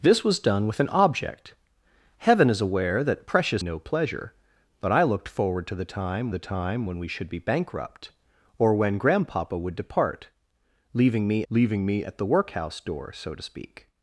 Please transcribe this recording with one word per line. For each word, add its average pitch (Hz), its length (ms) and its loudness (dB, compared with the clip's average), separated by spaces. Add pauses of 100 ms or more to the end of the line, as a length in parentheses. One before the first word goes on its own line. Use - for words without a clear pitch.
This 202 220 4
was 202 160 2
done 101 260 2
with 107 140 -2
an 143 100 2
object. - 640 0 (640)
Heaven 214 300 6
is 104 100 2
aware 95 440 0
that 135 240 -2
precious - 360 0
no 85 160 -4
pleasure, - 560 -4 (480)
but 95 100 2
I 151 100 6
looked 110 280 0
forward 90 380 -2
to 101 80 -6
the 90 100 -6
time 98 440 -6
the 92 100 -4
time 98 440 -4
when 90 140 -6
we 87 100 -8
should - 220 -10
be 87 80 -8
bankrupt, - 720 -6 (480)
or 110 160 4
when 104 240 2
grandpapa 127 600 -2
would 87 180 -6
depart, - 540 -4 (640)
leaving 117 340 2
me 107 220 0
leaving 110 360 2
me 101 180 -2
at - 140 -12
the 101 80 -2
workhouse 98 560 -2
door, 73 320 -8
so - 200 -10
to 73 80 -14
speak. - 460 -16 (140)